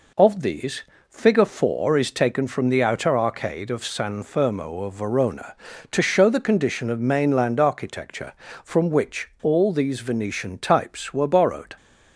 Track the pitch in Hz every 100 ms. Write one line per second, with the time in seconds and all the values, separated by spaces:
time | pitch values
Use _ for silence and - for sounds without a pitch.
0 | _ - 208 202 120 76 139 - - _
1 | _ - 220 226 202 - 117 62 113 151
2 | 127 - 127 127 135 - 127 131 117 113
3 | 170 127 113 - 90 76 104 117 - -
4 | 107 104 101 151 135 101 78 85 101 95
5 | 104 127 123 76 - - - - - -
6 | - - 202 247 - 208 131 - 117 117
7 | 123 139 143 135 120 120 147 - - -
8 | 78 - - - - - - 165 170 151
9 | - - - _ 156 160 208 156 139 127
10 | 120 117 104 - 98 92 - 165 - -
11 | - 131 143 180 151 73 - - _ _
12 | _